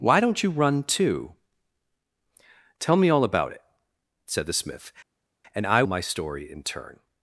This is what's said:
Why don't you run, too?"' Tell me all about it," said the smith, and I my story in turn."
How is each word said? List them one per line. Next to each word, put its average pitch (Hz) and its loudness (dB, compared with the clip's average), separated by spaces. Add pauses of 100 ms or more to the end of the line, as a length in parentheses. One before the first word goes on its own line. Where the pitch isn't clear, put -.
Why 131 6
don't 226 0
you 202 0
run, 147 2
too?"' 98 -2 (1400)
Tell 160 2
me 185 4
all 147 4
about 80 0
it," - -18 (680)
said 78 -4
the 82 -6
smith, - -8 (600)
and 104 -4
I 113 4
my 90 -6
story 73 -10
in 73 -16
turn." - -12 (220)